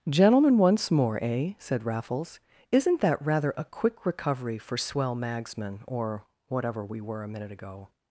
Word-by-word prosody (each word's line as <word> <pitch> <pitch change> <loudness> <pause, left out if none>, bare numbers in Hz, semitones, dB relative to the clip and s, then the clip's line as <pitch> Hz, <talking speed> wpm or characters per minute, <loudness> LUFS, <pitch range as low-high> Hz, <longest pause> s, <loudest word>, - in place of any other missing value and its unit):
"Gentlemen 235 - +7
once 195 +2 +5
more, 125 -10 +2
eh?" 125 - -2
said 125 -4 -4
Raffles. 120 +7 -5 0.3
"Isn't 320 +8 +4
that 145 -6 +2
rather 155 -2 +1
a 155 - -5
quick 230 +8 -3
recovery 140 - -3
for 110 - -8
swell 125 +1 -2
magsmen, 115 -4 -7
or 110 -4 -5 0.2
whatever 120 -4 -4
we 110 +2 -9
were 110 0 -8
a 105 - -9
minute 105 -1 -10
ago?" 95 0 -15
125 Hz, 165 wpm, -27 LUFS, 110-155 Hz, 0.3 s, Gentlemen